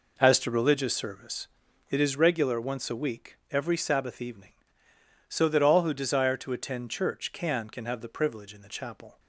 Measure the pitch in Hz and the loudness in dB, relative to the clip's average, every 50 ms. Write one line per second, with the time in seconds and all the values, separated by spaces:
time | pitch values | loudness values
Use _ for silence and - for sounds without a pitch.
0 | _ _ _ - 131 131 127 - - 127 117 117 117 139 147 127 139 120 - - | _ _ _ 6 6 6 6 6 0 -2 -2 2 4 2 2 2 0 -4 -4 -4
1 | - 107 98 95 113 117 - - - _ _ _ _ _ _ _ _ _ - 139 | -6 -8 -10 -12 -14 -12 -12 -12 -12 _ _ _ _ _ _ _ _ _ 0 0
2 | 147 139 135 139 160 175 175 165 147 131 120 117 117 131 139 135 - - 120 117 | 0 0 4 4 4 4 6 4 0 2 0 -2 -2 -4 -6 -6 -6 -6 -6 -4
3 | 147 143 117 113 _ - - _ _ _ - 143 143 170 170 160 - - 147 139 | -4 -4 -4 -6 _ -20 -20 _ _ _ -4 -2 0 0 -2 -2 0 0 0 0
4 | 123 127 - - 120 123 113 101 95 - _ _ _ _ _ _ _ _ _ _ | 0 -4 -8 -8 -8 -8 -8 -12 -20 -20 _ _ _ _ _ _ _ _ _ _
5 | _ _ _ _ _ _ - - 160 156 151 147 143 147 160 180 170 165 143 131 | _ _ _ _ _ _ -2 0 0 2 4 6 6 8 6 6 4 2 -2 -2
6 | 139 120 151 135 131 131 131 127 - 131 127 120 - - 135 123 123 113 - - | -2 0 0 2 2 2 0 -2 -4 -6 -6 -6 -4 -6 -6 -6 -6 -8 -4 -2
7 | 190 151 107 _ - - - - 175 165 139 120 110 110 - 127 113 117 123 113 | -2 -2 -2 _ -10 -10 -8 -6 -4 -2 -2 -2 -4 -6 -10 -8 -6 -6 -6 -6
8 | 117 117 - - 156 147 117 107 104 101 104 101 101 101 - - 135 120 110 _ | -8 -12 -2 -2 -2 -2 -2 -6 -14 -14 -18 -20 -16 -14 -10 -10 -8 -10 -10 _
9 | - 107 - _ _ | -18 -20 -20 _ _